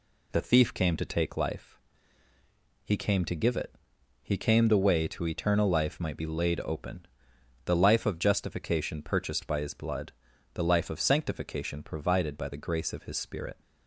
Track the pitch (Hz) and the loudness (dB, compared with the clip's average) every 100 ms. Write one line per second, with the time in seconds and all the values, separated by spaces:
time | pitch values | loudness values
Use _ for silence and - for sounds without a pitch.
0 | _ _ _ 85 - 123 117 - 90 82 | _ _ _ -4 4 4 4 2 0 0
1 | 85 - 80 - 73 - - _ _ _ | -2 -2 -2 -2 -4 -4 -12 _ _ _
2 | _ _ _ _ _ _ _ _ - 104 | _ _ _ _ _ _ _ _ -2 -2
3 | - 98 85 82 113 123 - - _ _ | 2 0 0 0 0 0 -6 -12 _ _
4 | _ _ - 98 - 113 113 104 98 82 | _ _ -4 -2 4 4 6 6 4 4
5 | 80 - 85 80 104 101 104 82 78 - | 0 -2 -4 -2 0 2 2 2 0 -2
6 | 82 73 78 78 87 85 - 78 - 55 | -4 -4 -4 0 0 0 -2 -6 -6 -12
7 | - _ _ _ _ _ - 87 95 113 | -16 _ _ _ _ _ -2 4 4 4
8 | - 85 101 98 95 90 - 82 - 76 | 0 0 2 2 -2 -8 -2 -2 -2 -8
9 | - 92 - 76 - 76 73 - 78 69 | -2 -2 -2 -8 -4 -4 -4 -6 -6 -6
10 | 73 _ _ _ _ - 85 87 - 82 | -8 _ _ _ _ -2 2 2 0 -4
11 | - 147 - - - 73 - 73 - 80 | 0 0 0 -6 -6 -6 -6 -8 -8 -4
12 | 78 92 78 71 71 73 80 82 80 82 | 0 2 0 -4 -8 -6 -2 -2 -2 -8
13 | - 76 - 78 - - _ _ | -8 -10 -8 -8 -8 -12 _ _